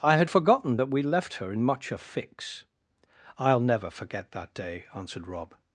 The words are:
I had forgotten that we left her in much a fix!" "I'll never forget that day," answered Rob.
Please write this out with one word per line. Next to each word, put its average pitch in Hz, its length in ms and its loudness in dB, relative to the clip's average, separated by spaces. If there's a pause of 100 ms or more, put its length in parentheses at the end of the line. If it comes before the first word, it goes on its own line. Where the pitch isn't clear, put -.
I 156 140 6
had 165 120 4
forgotten 165 520 4
that 131 140 0
we 139 120 0
left 165 320 -2
her 95 160 -8
in 107 120 -2
much 131 280 -2
a 120 60 -6
fix!" - 680 -12 (720)
"I'll 131 220 4
never 113 320 2
forget - 400 -10
that 87 240 -12
day," 87 400 -10
answered 92 320 -12
Rob. 85 300 -10 (180)